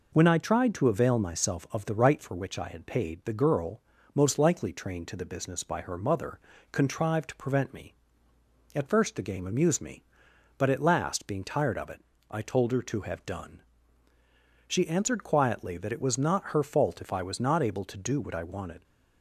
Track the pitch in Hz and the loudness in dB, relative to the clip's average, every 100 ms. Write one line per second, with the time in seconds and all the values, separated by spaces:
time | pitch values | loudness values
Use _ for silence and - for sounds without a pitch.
0 | _ 156 170 165 - 226 254 - 127 98 | _ 6 6 6 4 2 2 4 2 4
1 | 123 120 92 82 - 85 - 110 101 104 | 4 4 0 -2 -4 -4 -6 -8 -4 4
2 | 127 151 - 90 95 - 85 82 - 135 | 4 4 -6 -8 -8 -8 -8 -10 -6 -4
3 | 85 85 - 107 147 117 82 104 _ _ | -4 -6 -8 0 2 2 -2 -10 _ _
4 | _ - 143 - 156 180 104 - 98 87 | _ 2 2 4 2 2 -6 -6 -8 -8
5 | 85 95 87 - - 87 - 80 85 90 | -8 -10 -8 -8 -8 -10 -6 -8 -6 -4
6 | 113 160 - - _ - _ - 135 - | 0 0 -2 -12 _ -20 _ 0 0 0
7 | 160 160 - - 135 139 131 87 - _ | 0 0 -4 -10 -2 0 0 -8 -18 _
8 | _ _ _ _ _ _ _ 147 139 214 | _ _ _ _ _ _ _ -8 0 2
9 | 214 - 98 95 90 117 170 127 73 - | 2 -2 -6 -6 -4 2 2 2 -4 -14
10 | _ _ _ _ _ _ 135 131 151 165 | _ _ _ _ _ _ 0 2 2 2
11 | 78 - - 98 92 143 143 92 85 - | 0 -6 -6 -8 -4 0 0 -2 -8 -12
12 | _ _ _ 107 - 131 120 123 - 110 | _ _ _ -10 -2 0 2 0 -2 -6
13 | 92 87 - 87 - 85 _ _ _ _ | -4 -8 -8 -10 -10 -20 _ _ _ _
14 | _ _ _ _ _ _ _ - 175 170 | _ _ _ _ _ _ _ -2 2 0
15 | 208 233 - 151 131 104 95 85 101 - | 0 -2 2 4 4 2 -4 -6 -6 -2
16 | 135 123 151 190 - 151 143 151 104 - | -2 0 2 0 0 -2 2 2 2 0
17 | - 98 92 92 123 165 120 98 92 101 | -6 -6 -4 -2 0 2 0 -2 -8 -8
18 | 95 143 - 85 85 95 92 78 _ _ | -2 -2 -2 -6 -6 -8 -8 -12 _ _
19 | _ _ | _ _